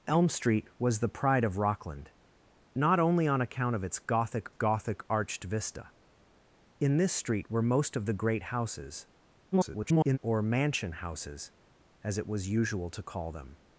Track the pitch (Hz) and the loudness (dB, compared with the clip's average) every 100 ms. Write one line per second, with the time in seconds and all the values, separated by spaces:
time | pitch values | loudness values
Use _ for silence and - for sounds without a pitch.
0 | - 160 175 - 120 110 - _ 123 107 | 2 4 4 2 2 2 0 _ 0 2
1 | 110 - 135 131 113 92 104 104 85 71 | -2 0 2 4 2 2 0 0 -6 -10
2 | 73 _ _ _ _ _ _ 135 151 180 | -14 _ _ _ _ _ _ -2 2 4
3 | 165 175 156 135 120 - 123 113 92 - | 4 4 4 2 0 -2 0 0 -2 -6
4 | - 113 117 110 - _ 110 107 - 101 | 0 0 2 -4 -6 _ 0 2 -2 -6
5 | - 110 104 - 90 110 - - - - | -2 -2 -2 -6 -4 -4 -4 -10 -16 -20
6 | _ _ _ _ _ _ _ _ 143 147 | _ _ _ _ _ _ _ _ 2 4
7 | 185 - - 107 - 113 117 131 151 127 | 2 0 0 -2 0 0 2 2 0 -2
8 | 104 98 113 113 - 123 117 - 71 - | -2 0 0 0 -2 -4 -4 -6 -12 -14
9 | - _ _ _ _ 190 - 92 107 160 | -16 _ _ _ _ 0 0 -4 2 2
10 | 143 131 117 110 107 120 147 139 92 80 | 4 2 2 0 2 2 0 -2 -6 -6
11 | 87 80 76 73 - _ _ _ _ _ | -8 -8 -10 -12 -14 _ _ _ _ _
12 | 107 101 - 104 92 110 113 101 87 - | -4 -4 -4 -4 0 0 0 -2 -6 -8
13 | - 92 82 78 65 71 _ | -8 -8 -8 -10 -14 -20 _